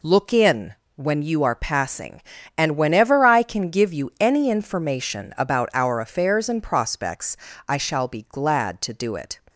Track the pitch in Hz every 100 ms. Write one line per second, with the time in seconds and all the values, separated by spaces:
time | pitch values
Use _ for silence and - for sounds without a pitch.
0 | 156 196 - 233 214 117 92 - _ -
1 | 143 147 151 160 135 117 - 143 135 -
2 | 65 - - - - - 156 147 151 175
3 | 233 277 254 233 233 214 180 180 208 156
4 | 135 _ 220 294 277 214 208 185 156 131
5 | - 104 98 - 131 131 120 131 127 117
6 | 113 - 185 214 220 233 - 143 113 -
7 | 90 85 - - - - - 139 - 139
8 | 127 113 107 135 147 147 104 90 - 113
9 | 120 92 - - _